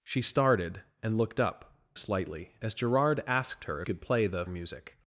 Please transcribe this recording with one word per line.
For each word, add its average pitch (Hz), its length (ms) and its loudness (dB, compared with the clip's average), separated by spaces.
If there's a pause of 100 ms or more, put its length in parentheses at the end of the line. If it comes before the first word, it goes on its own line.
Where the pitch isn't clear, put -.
She - 180 -2
started 113 600 2 (200)
and 110 160 0
looked 113 220 2
up, - 380 -2 (180)
slightly, 87 680 -4
as 110 120 -4
Gerard 135 540 2
asked - 380 -2
her 78 160 -6
could 90 200 -4
play 117 240 2
the 90 220 -2
Music. 87 500 -10 (160)